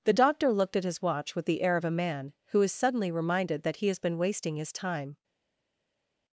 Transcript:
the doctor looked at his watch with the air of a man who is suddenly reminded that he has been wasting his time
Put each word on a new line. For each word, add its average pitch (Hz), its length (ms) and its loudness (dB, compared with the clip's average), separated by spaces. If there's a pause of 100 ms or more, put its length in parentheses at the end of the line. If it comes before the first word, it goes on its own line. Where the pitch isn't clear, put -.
the 214 100 4
doctor 269 380 4
looked 196 280 2
at 180 60 0
his 180 180 -4
watch 147 340 -2
with 170 80 -4
the 165 180 0
air 180 140 2
of 170 80 0
a 165 60 -2
man 165 420 -4 (200)
who 202 100 4
is 196 100 2
suddenly 240 400 0
reminded 165 520 0
that 160 140 -2
he 208 100 0
has 190 120 -2
been 170 180 -2
wasting 175 380 -2
his 156 160 -6
time 147 460 -6 (1200)